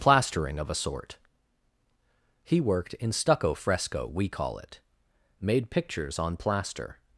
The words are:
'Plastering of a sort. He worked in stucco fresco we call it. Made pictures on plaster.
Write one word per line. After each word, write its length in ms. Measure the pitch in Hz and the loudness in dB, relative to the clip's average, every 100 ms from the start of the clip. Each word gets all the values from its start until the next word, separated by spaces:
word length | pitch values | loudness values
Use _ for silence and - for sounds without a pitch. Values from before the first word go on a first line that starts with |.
'Plastering 560 | 135 139 - 87 73 76 | 8 6 4 -2 -2 -4
of 100 | 73 | -4
a 60 | |
sort. 460 | 85 - 69 - - _ _ _ _ _ _ _ _ _ _ _ _ | -2 -2 -6 -10 -20 _ _ _ _ _ _ _ _ _ _ _ _
He 160 | - 175 | 0 2
worked 360 | 127 90 - | 4 2 -2
in 160 | - 113 | -4 -2
stucco 420 | - - 156 85 | 0 2 4 4
fresco 540 | 76 - 92 - 80 | 0 0 0 0 -4
we 240 | 58 80 98 | -4 -2 -2
call 280 | - 67 52 | -2 -4 -6
it. 220 | - - _ _ _ _ _ _ | -14 -20 _ _ _ _ _ _
Made 300 | 95 123 117 | 0 0 2
pictures 460 | 175 165 - 71 - | -2 -2 -6 -4 -2
on 200 | 82 85 | -2 -2
plaster. 640 | 107 101 98 - 52 - _ | -2 -2 -4 -10 -10 -12 _